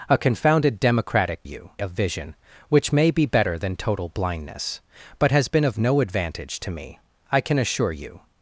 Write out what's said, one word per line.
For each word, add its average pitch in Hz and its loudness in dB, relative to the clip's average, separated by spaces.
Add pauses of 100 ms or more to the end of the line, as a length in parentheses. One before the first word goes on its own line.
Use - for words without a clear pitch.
A 135 6
confounded 139 2
democratic 110 0
you - -14
of 95 -4
vision 87 -4 (320)
which - 2
may 151 4
be 156 2
better 101 2
than 92 -4
total 92 -4
blindness, 87 -6 (360)
but 139 4
has 139 2
been 151 2
of 113 0
no 120 2
advantage 90 -4
to - -6
me, - -10 (320)
I 139 4
can 147 0
assure 113 0
you. 71 -12 (200)